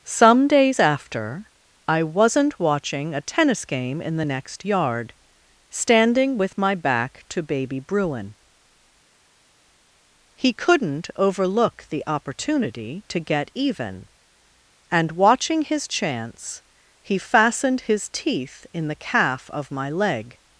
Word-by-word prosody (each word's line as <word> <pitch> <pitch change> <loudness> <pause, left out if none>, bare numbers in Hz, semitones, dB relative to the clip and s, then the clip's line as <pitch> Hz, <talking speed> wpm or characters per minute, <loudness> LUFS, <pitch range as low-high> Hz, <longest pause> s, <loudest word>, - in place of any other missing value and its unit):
Some 240 +4 +7
days 270 -3 +5
after, 140 - -1 0.4
I 160 +1 +2
wasn't 225 - +2
watching 150 -1 -2
a 140 - -4
tennis 275 - +1
game 135 +2 -5
in 160 -1 -5
the 160 - -2
next 135 +1 -6
yard, 150 - -2 0.6
standing 240 +3 +3
with 190 -1 -2
my 195 0 +1
back 130 -7 -2
to 180 - -4
baby 135 -3 -5
bruin. 135 - -4 2.0
He 260 - +1
couldn't 205 - +1
overlook 195 +3 0
the 150 -4 -5
opportunity 150 - -4
to 180 - -3
get 155 -3 -3
even, 160 - -5 0.8
and, 165 -2 +2
watching 240 - +4
his 300 -1 -3
chance, 115 -5 -5 0.4
he 195 - -2
fastened 240 +7 +3
his 215 -4 -1
teeth 145 - -5
in 165 -2 -5
the 150 - -5
calf 130 -3 0
of 145 -2 -8
my 135 0 -6
leg. 155 - -3
170 Hz, 120 wpm, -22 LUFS, 140-225 Hz, 2.0 s, Some